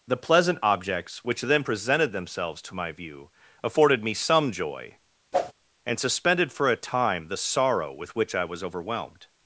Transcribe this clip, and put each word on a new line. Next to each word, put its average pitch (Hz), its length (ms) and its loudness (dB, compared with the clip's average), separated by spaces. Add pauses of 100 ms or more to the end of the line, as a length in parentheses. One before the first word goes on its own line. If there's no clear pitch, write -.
The 123 100 2
pleasant 170 460 4
objects 95 600 0
which 117 180 -2
then 139 220 2
presented 123 520 0
themselves 87 500 -6
to - 120 -16
my 85 180 -6
view 73 380 -16 (340)
afforded 131 400 6
me 110 100 -2
some 151 380 2
joy, 71 440 -8 (880)
and 120 140 -4
suspended 175 540 0
for 139 160 0
a 113 80 2
time 98 520 -2
the 95 100 -6
sorrow 113 520 0
with 76 240 -12
which 110 200 -2
I 90 100 0
was 85 180 -8
overwhelmed. 90 640 -8 (180)